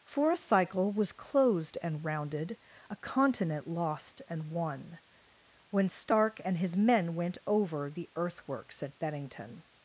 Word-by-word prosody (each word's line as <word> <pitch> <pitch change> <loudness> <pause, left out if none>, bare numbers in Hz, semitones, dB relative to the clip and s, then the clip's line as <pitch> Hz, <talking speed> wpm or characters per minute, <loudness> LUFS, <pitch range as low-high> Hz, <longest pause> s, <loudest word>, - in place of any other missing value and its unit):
For 295 +3 +2
a 345 - +3
cycle 190 - +3
was 210 -2 +1
closed 230 - +2
and 160 -2 -4
rounded, 155 +5 -3 0.3
A 210 - -7
continent 200 - +1
lost 165 -4 -4
and 155 -2 -6
won, 170 +1 -5 0.7
When 195 -2 +3
Stark 220 +3 +2
and 185 -2 0
his 180 0 -1
men 205 -5 +5
went 175 +1 -2
over 170 -9 +1
The 170 +3 -9
earthworks 165 -6 -6
at 145 0 -7
Bennington. 145 -4 -7
175 Hz, 140 wpm, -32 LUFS, 155-205 Hz, 0.7 s, men